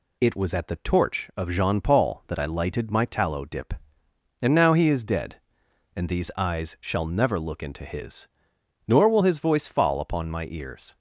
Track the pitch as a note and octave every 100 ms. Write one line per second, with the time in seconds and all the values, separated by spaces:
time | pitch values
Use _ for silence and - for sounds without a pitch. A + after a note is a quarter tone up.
0 | _ _ A#2+ G2 F#2 F2+ - E2+ - F#3
1 | A#2+ - - - F2 F2 F#2+ G#2 - C#3
2 | C#2+ - - E2 D2 E2 F2+ A#2+ A2+ A2
3 | A#2+ - F2+ D2 C#2 C#2+ - - - _
4 | _ _ _ _ B2 D#3+ E3 D#3+ D#3+ C#3
5 | A2 F#2 A1 - _ _ _ _ _ G2+
6 | F2 F2 F2 - F2+ E2+ E2 - - F#2
7 | E2 F2+ B2 F#2 D#2+ D2 D2 C#2 - D2
8 | - - - _ _ _ _ _ - B2
9 | A3 A3 F#3 D#3+ D#3+ D3+ - - F2 C#2
10 | - F2 E2 E2 E2 E2 C2+ A#1+ - _